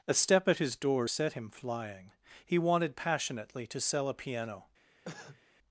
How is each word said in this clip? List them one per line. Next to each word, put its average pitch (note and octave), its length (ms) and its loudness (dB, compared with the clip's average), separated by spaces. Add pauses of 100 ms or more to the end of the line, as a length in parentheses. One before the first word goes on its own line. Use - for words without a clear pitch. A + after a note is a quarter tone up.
A D3 60 2
step F#3 340 6
at F3+ 100 4
his C3+ 180 -2
door C3+ 320 0
set D3+ 300 -2
him A2 160 -10
flying. G#2 600 -8 (340)
He F3 120 2
wanted E3+ 380 2
passionately B2+ 680 -4
to C3+ 140 -8
sell C#3 280 0
a B2+ 60 -4
piano. A2+ 540 -8 (1040)